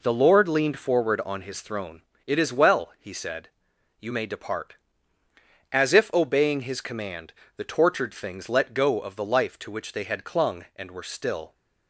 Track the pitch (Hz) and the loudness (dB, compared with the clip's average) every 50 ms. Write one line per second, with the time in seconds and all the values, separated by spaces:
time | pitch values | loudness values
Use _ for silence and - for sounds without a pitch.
0 | - 123 117 117 131 160 190 202 208 170 156 156 151 151 143 139 - 135 127 123 | 0 0 2 6 6 8 8 8 6 4 0 0 0 0 -4 -4 -2 2 2 2
1 | 117 110 110 98 - 95 98 98 92 98 95 - - - 107 101 95 82 80 82 | 4 2 0 -2 -2 -6 -8 -8 -8 -12 -12 -14 -10 -8 -6 -6 -6 -8 -12 -18
2 | _ _ _ _ _ - 139 156 160 127 123 123 151 180 190 120 82 - _ _ | _ _ _ _ _ -2 0 0 0 0 4 6 6 6 6 4 -2 -8 _ _
3 | _ 104 92 - - 87 80 82 80 _ _ _ _ _ _ _ _ _ _ _ | _ -14 -14 -10 -8 -8 -8 -10 -12 _ _ _ _ _ _ _ _ _ _ _
4 | - 113 123 117 110 101 101 - - - 98 85 80 _ - _ _ _ _ _ | -10 -8 -6 -6 -6 -6 -8 -10 -6 -6 -6 -6 -6 _ -20 _ _ _ _ _
5 | _ _ _ _ _ _ _ _ _ _ _ _ _ _ - 131 135 131 156 208 | _ _ _ _ _ _ _ _ _ _ _ _ _ _ 0 2 2 6 6 4
6 | - - - 175 160 127 131 139 151 147 147 139 123 127 131 - - - 120 113 | 4 6 0 0 2 2 2 2 2 2 0 -4 -6 -6 -10 -8 -8 -10 -8 -8
7 | 104 98 87 82 82 - _ _ - _ _ - 104 - - - 160 175 175 - | -8 -8 -10 -12 -14 -16 _ _ -20 _ _ -12 -12 -6 2 4 4 4 4 0
8 | 135 107 - - - 98 90 95 92 - 117 131 - - 113 131 135 143 123 104 | -6 -6 -6 -10 -10 -10 -10 -10 -8 0 0 0 0 0 -2 0 0 0 0 -2
9 | - 101 98 - 104 101 120 131 120 92 - _ - 113 101 - - - - 107 | -6 -8 -8 -8 -4 0 2 0 0 0 -6 _ -14 -10 -10 -10 -10 -8 -8 -8
10 | 101 - 107 98 _ - - 175 156 120 92 87 87 _ _ - 95 92 90 90 | -6 -6 -6 -8 _ -4 -2 -2 0 0 -2 -8 -14 _ _ -14 -14 -12 -12 -14
11 | 87 - - - - 127 101 80 80 - _ _ _ _ _ _ _ | -12 -12 -12 -8 -6 -6 -6 -6 -10 -14 _ _ _ _ _ _ _